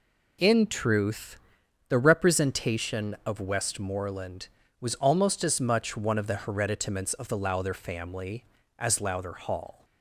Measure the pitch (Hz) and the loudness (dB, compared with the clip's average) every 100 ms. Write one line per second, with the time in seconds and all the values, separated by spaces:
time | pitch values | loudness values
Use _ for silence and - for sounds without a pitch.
0 | _ _ _ _ 185 233 214 - 120 107 | _ _ _ _ 4 6 4 2 2 4
1 | 101 107 - - _ _ _ _ _ 127 | 2 -2 -14 -20 _ _ _ _ _ 4
2 | 143 160 185 160 143 - 135 113 - 113 | 6 6 4 4 2 0 -2 -2 -2 -4
3 | 104 104 - 104 98 98 - - 98 98 | -4 -6 -6 -6 -2 -2 -2 -6 -4 -4
4 | 101 95 92 92 - _ _ _ 120 - | -4 -6 -10 -12 -16 _ _ _ -6 2
5 | 139 165 196 - 165 - 123 117 - - | 4 4 2 2 0 0 2 0 0 -4
6 | 107 107 101 101 - 101 101 104 - 95 | 0 0 0 -4 -2 -2 -2 -2 -2 -4
7 | 92 - 120 107 98 92 95 92 - 85 | -4 -6 -4 -2 0 0 -2 -6 -8 -8
8 | 87 92 92 113 _ _ _ _ 117 - | -8 -8 -8 -10 _ _ _ _ -2 0
9 | 101 92 92 82 - 87 - - _ _ | 0 -4 -6 -10 -6 -6 -6 -20 _ _